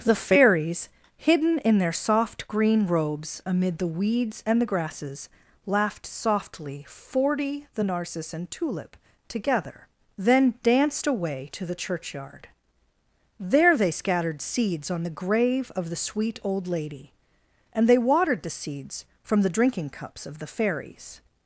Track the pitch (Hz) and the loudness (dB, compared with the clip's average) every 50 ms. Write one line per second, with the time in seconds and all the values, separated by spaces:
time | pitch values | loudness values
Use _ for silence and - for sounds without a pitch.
0 | - 220 220 - - - 285 285 269 226 190 160 151 165 175 - - - _ _ | 4 2 0 2 4 4 6 8 8 8 6 4 0 -4 -6 -8 -10 -16 _ _
1 | _ _ _ _ - 302 330 285 311 330 330 294 - 226 214 202 185 165 165 - | _ _ _ _ 2 4 4 4 4 2 2 2 2 4 4 4 4 2 -2 -2
2 | - - 214 220 226 214 - - - - 214 214 214 220 220 220 208 175 175 165 | 0 2 2 2 2 0 -6 -14 -12 -6 -2 0 2 2 4 2 2 2 2 0
3 | 156 151 151 151 156 - - - _ 190 185 180 185 185 170 160 185 170 160 170 | 0 0 -4 -6 -8 -12 -14 -10 _ -2 0 0 0 0 -2 -2 -4 -4 -2 -2
4 | 202 214 233 240 247 220 214 - - 214 226 240 240 - 196 175 160 156 - - | -2 0 0 0 -2 -2 -6 -6 -2 0 0 0 2 0 -2 -2 -4 -4 -8 -10
5 | 151 139 139 143 - _ _ _ _ _ _ _ _ 202 190 208 208 208 - - | -10 -10 -10 -12 -16 _ _ _ _ _ _ _ _ -2 0 0 0 -2 -4 -10
6 | - - - - - 226 214 - - - - - 156 139 139 143 139 - - - | -18 -16 -14 -4 0 0 0 0 -2 -8 -16 -12 -12 -10 -10 -12 -14 -18 -20 -20
7 | - - - 262 269 285 294 269 285 277 285 285 294 _ _ 220 208 190 180 175 | -20 -4 -2 0 2 2 0 0 -2 -4 -6 -8 -10 _ _ -4 -2 -2 -2 -4
8 | 175 - - 165 156 - - 160 175 - - - 349 302 208 156 113 - - - | -6 -6 -8 -10 -10 -8 -8 -10 -8 -10 -6 -6 -4 -4 -4 -6 -8 -12 -18 -20
9 | _ _ _ _ _ _ - 226 - 277 269 202 - 123 - - - _ _ _ | _ _ _ _ _ _ -10 -4 0 0 0 0 0 -4 -16 -16 -20 _ _ _
10 | _ _ _ - 185 226 254 262 269 254 214 - - 233 240 262 285 302 - - | _ _ _ -2 4 4 6 6 6 4 2 2 2 4 4 4 4 2 0 -2
11 | - 302 269 202 170 160 143 131 135 151 - - 190 165 175 - - - 180 165 | -2 -2 -2 -2 -2 -4 -4 -6 -8 -10 -10 -8 -6 -6 -6 -6 -4 -4 -4 -4
12 | - - - 143 135 139 - - - - _ _ _ _ _ _ _ _ _ _ | -4 -10 -12 -12 -12 -12 -16 -20 -20 -20 _ _ _ _ _ _ _ _ _ _
13 | _ _ _ _ _ _ _ _ 196 180 220 294 339 349 330 226 214 170 156 - | _ _ _ _ _ _ _ _ -2 2 4 6 6 6 6 4 2 0 0 -2
14 | - 202 180 175 165 165 156 143 - - - 247 233 202 175 156 147 - 185 165 | -2 0 0 0 0 -2 -4 -6 -10 -6 -2 0 0 0 -2 -4 -4 -6 -4 -4
15 | 165 175 156 - 185 185 214 226 240 247 254 262 247 - - 190 175 165 170 - | -4 -6 -6 -6 -2 0 2 2 2 2 2 -2 -4 -4 -6 -6 -6 -4 -6 -6
16 | - - - 208 220 226 214 - - 196 190 196 180 180 175 165 151 151 147 139 | -6 -6 -4 -2 -2 -2 -4 -4 -4 -4 -2 -2 -2 -2 -4 -4 -4 -6 -10 -14
17 | 143 - _ _ _ _ _ _ _ _ _ _ _ _ _ 220 226 226 247 254 | -18 -20 _ _ _ _ _ _ _ _ _ _ _ _ _ 2 6 6 6 6
18 | 233 247 277 330 370 330 254 160 - 165 - - - 156 143 139 135 139 - - | 6 4 4 4 4 2 0 -2 -4 -10 -10 -8 -8 -8 -8 -8 -10 -12 -14 -16
19 | - _ _ _ _ - 220 208 196 190 165 214 240 262 - 190 156 139 - - | -16 _ _ _ _ 0 2 4 4 2 2 2 2 2 2 -2 -6 -6 -8 -12
20 | - - _ - - 156 147 151 156 - - - 220 202 165 139 - - - - | -14 -14 _ -14 -14 -14 -12 -12 -12 -12 -4 -2 -2 -2 -2 -4 -8 -12 -16 -18
21 | - - - - _ _ _ _ _ | -20 -20 -20 -20 _ _ _ _ _